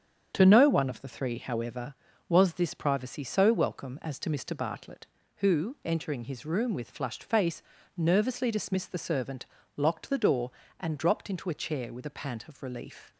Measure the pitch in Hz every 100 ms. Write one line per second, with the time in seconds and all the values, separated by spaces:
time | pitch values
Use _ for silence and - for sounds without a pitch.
0 | _ _ _ - 190 214 285 180 135 127
1 | 131 - 131 117 - 117 117 120 123 -
2 | _ _ _ 175 190 - 175 - 147 139
3 | 123 - 135 - 202 233 123 - 131 127
4 | 156 139 165 147 - - 113 113 - -
5 | - _ _ _ 202 160 196 285 175 165
6 | - 131 117 127 147 180 247 156 117 -
7 | 131 - - 226 170 - _ - _ -
8 | 160 190 220 - 247 208 - 185 - 175
9 | - 143 120 135 - _ _ - 147 -
10 | - 269 190 127 123 _ - _ 160 151
11 | 170 214 - 185 180 151 - 143 117 120
12 | 135 - 143 117 - 143 131 123 - -
13 | -